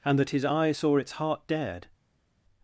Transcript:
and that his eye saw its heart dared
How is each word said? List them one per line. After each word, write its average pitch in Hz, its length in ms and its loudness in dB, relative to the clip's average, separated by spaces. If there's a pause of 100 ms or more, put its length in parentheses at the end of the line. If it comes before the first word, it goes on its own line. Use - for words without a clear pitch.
and 143 140 2
that 135 140 0
his 135 140 0
eye 156 260 2
saw 147 280 2
its 131 160 -2
heart 156 340 -4
dared 120 400 -6 (760)